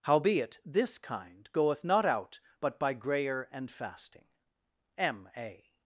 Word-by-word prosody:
Howbeit 150 +8 +4
this 215 - +3
kind 95 +3 -10
goeth 150 -2 +3
not 195 +5 +5
out 425 - 0 0.2
but - - -2
by 140 -2 +2
grayer 135 +1 -1
and 130 -1 -8
fasting. - - -8 0.7
M 95 -3 0
a. 115 -5 -10
140 Hz, 135 wpm, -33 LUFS, 120-155 Hz, 0.7 s, not